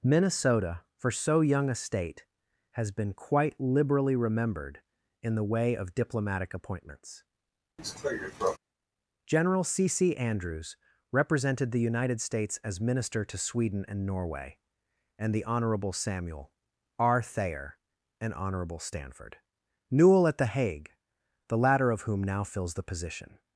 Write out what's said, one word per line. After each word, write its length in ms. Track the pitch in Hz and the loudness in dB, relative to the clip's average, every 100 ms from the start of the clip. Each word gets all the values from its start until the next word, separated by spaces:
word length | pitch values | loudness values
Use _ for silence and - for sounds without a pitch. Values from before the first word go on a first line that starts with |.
Minnesota, 760 | 127 156 190 - 131 117 90 87 _ _ | 4 4 4 2 2 2 0 -6 _ _
for 140 | 127 | -4
so 300 | - - 160 | -2 2 4
young 280 | 151 139 139 | 4 2 2
a 60 | |
state, 500 | 117 - 104 85 - _ _ _ _ _ | -2 -4 -4 -4 -8 _ _ _ _ _
has 180 | - 110 | -6 -4
been 240 | 101 104 | -2 -4
quite 400 | 95 - 143 151 - | -6 0 2 2 0
liberally 560 | 131 135 147 143 139 | 0 2 4 2 2
remembered 640 | 127 113 110 117 82 69 71 _ _ _ _ | 2 2 2 0 -2 -8 -14 _ _ _ _
in 140 | 113 | -2
the 80 | 110 | 0
way 320 | 104 113 120 | 0 2 2
of 180 | 110 92 | 0 -4
diplomatic 640 | - 113 113 104 95 92 | -4 -2 -2 -2 -2 -4
appointments. 680 | 90 - 92 80 71 - - _ _ _ _ _ - - - - 110 95 - 92 - _ _ _ _ _ _ - | -8 -8 -10 -10 -18 -18 -20 _ _ _ _ _ -14 -12 -6 -6 -4 -8 -2 -2 -2 _ _ _ _ _ _ 0
General 360 | 156 175 185 | 2 4 2
C 260 | 175 - 190 | 0 2 0
C 280 | - 180 147 | 4 2 2
Andrews 640 | 120 107 87 80 80 - _ _ _ | 0 0 -2 -6 -10 -16 _ _ _
represented 580 | 127 151 151 135 131 131 | 0 2 2 2 0 0
the 120 | 120 | 2
United 360 | 117 117 127 113 | 2 2 0 -2
States 400 | - 113 107 - | -4 -4 -4 -6
as 160 | 110 90 | -6 -2
minister 460 | 117 127 117 113 104 | 0 0 -2 -4 -4
to 100 | 98 | -6
Sweden 480 | - 120 113 101 95 | -4 0 0 -2 -4
and 200 | 101 98 | -4 -2
Norway, 500 | 95 87 71 67 - _ _ _ _ _ - | -2 -4 -6 -10 -16 _ _ _ _ _ -6
and 160 | 110 | -2
the 100 | 107 | 0
Honorable 480 | 110 120 113 104 101 | 0 0 0 0 -2
Samuel 600 | 92 - 92 87 76 69 _ _ _ _ - | -4 -4 -4 -6 -8 -14 _ _ _ _ 0
R. 220 | 120 120 | 4 4
Thayer 560 | 113 - 95 73 69 - _ _ _ _ | 0 -4 -2 -4 -10 -16 _ _ _ _
and 140 | 113 | -8
Honorable 460 | 73 95 92 85 82 | -4 -4 -4 -6 -8
Stanford 580 | - 80 67 - 53 - _ _ _ _ _ | -8 -10 -10 -14 -18 -20 _ _ _ _ _
Newell 360 | 131 180 190 170 | 6 8 8 6
at 120 | - | 2
The 80 | 123 | 0
Hague, 420 | 139 113 76 76 _ _ _ _ _ _ | 0 -2 -2 -12 _ _ _ _ _ _
the 80 | 113 | 2
latter 320 | 131 135 127 | 4 4 2
of 120 | 110 | 0
whom 220 | - 101 | -2 -2
now 180 | 98 98 | 0 -2
fills 300 | 98 101 90 | -4 -4 -6
the 100 | 90 | -6
position. 540 | - 87 85 - - - _ | -8 -8 -8 -10 -16 -20 _